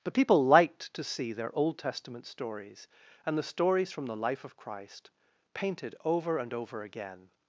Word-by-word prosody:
But - - -5
people 255 - +6
liked 165 +4 +6
to 155 - -7
see 125 -4 -4
their 115 +1 -6
Old 155 +1 +1
Testament 125 -3 -8
stories 105 -3 -10 0.4
and 155 -1 -1
the 155 - -1
stories 185 +3 +1
from 150 -6 -8
the 110 -2 -6
Life 115 +6 -3
of 140 - -15
Christ 100 -1 -14 0.4
painted 195 -3 -5
over 165 0 0
and 120 -1 -6
over 115 -2 -7
again. 95 -2 -12
135 Hz, 175 wpm, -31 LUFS, 110-165 Hz, 0.4 s, people